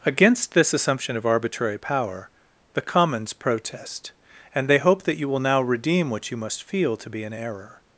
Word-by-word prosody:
Against 200 - +4
this 165 -2 +6
assumption 135 -3 0
of 115 +1 -3
arbitrary 115 -2 0
power 105 -6 -4 0.4
the - - -1
Commons 120 -12 +1
protest; 115 -4 -5 0.4
and 135 +1 -1
they 145 - +8
hope 185 +6 +3
that 165 -4 -1
you 145 - -4
will 135 -1 -1
now 135 0 +3
redeem 135 +7 0
what 110 -3 -6
you 125 - -6
must 110 -2 -6
feel 185 - -1
to 110 - -14
be 110 -1 -8
an 105 - -10
error. 110 -3 -11
130 Hz, 190 wpm, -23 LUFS, 110-155 Hz, 0.4 s, they